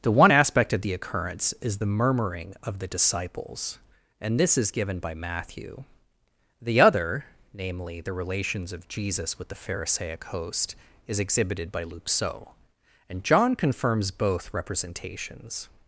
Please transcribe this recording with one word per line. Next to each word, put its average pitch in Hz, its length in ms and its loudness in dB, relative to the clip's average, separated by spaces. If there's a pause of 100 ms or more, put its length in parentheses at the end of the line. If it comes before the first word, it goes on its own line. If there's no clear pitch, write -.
The 117 80 4
one 143 200 10
aspect 143 440 6
of 101 80 2
the 95 120 -2
occurrence 90 680 -4
is 104 180 -2
the 104 100 -2
murmuring 101 760 0
of 98 180 -6
the 95 60 -6
disciples, - 920 -4 (420)
and 110 180 0
this 160 200 4
is 110 120 2
given 98 280 -2
by 82 160 -6
Matthew; 85 720 -8 (760)
the 117 200 2
other, 131 460 4 (260)
namely, 90 480 -6
the 95 120 -6
relations 92 600 -4
of 85 160 -12
Jesus 98 500 -4
with - 120 -10
the - 40 -8
pharisaic 82 720 -6
host, - 500 -6 (320)
is 101 140 -2
exhibited 95 500 -2
by 85 140 -6
Luke; 85 240 -10
so - 460 -4 (540)
and 92 140 -8
John 226 320 6
confirms 117 560 2
both 95 420 0
representations. - 1160 -8 (200)